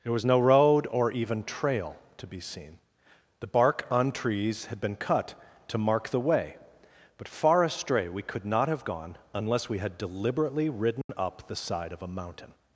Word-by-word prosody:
There 115 - -2
was 115 0 -1
no 125 0 +6
road 145 +4 +7
or 120 0 +1
even 115 -3 -3
trail 125 -4 -3 0.2
to - - -13
be 95 - -13
seen; 80 -2 -12 0.6
the - - -9
bark 125 +4 +3
on 125 +2 +3
trees 110 -2 -2
had 100 - -11
been 105 -1 -3
cut - - -1 0.3
to - - -3
mark 110 0 0
the 130 - 0
way, 160 +7 0 0.6
but - - -12
far 165 +3 +4
astray 155 - 0
we 100 +3 -7
could - - -7
not 110 +2 +1
have 155 -4 -2
gone 85 +1 -8
unless 115 +4 -2
we 110 - -2
had 95 -3 -6
deliberately 130 - -1
ridden 115 +3 -3
up 95 -1 -5
the - - -8
side 85 0 -5
of 85 - -14
a 95 - -9
mountain. 90 -1 -12
115 Hz, 190 wpm, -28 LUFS, 100-130 Hz, 0.6 s, road